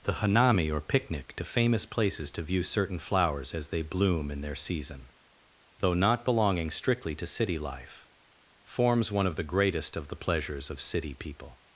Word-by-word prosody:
The - - 0
hanami, 105 -6 +4
or 75 - -1
picnic - - -2
to - - -4
famous 115 -2 +2
places 95 -10 -1
to - - -5
view 90 +3 -1
certain 95 -1 0
flowers 75 -8 0
as 80 -1 -5
they 80 - -2
bloom 85 -3 0
in 70 -1 -6
their 75 -1 -6
season, 75 -8 -4 0.7
though 90 - +2
not 115 +7 +3
belonging 100 -10 +2
strictly 120 -6 -1
to 80 +3 -5
city 90 -3 0
life, 65 -5 -10 0.6
forms 120 -3 +2
one 100 -1 +2
of 85 - -3
the - - -3
greatest 90 -1 +1
of 75 -3 -6
the - - -8
pleasures 70 -2 -3
of - - -7
city 75 - -1
people. 70 - -13
85 Hz, 180 wpm, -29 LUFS, 75-100 Hz, 0.7 s, hanami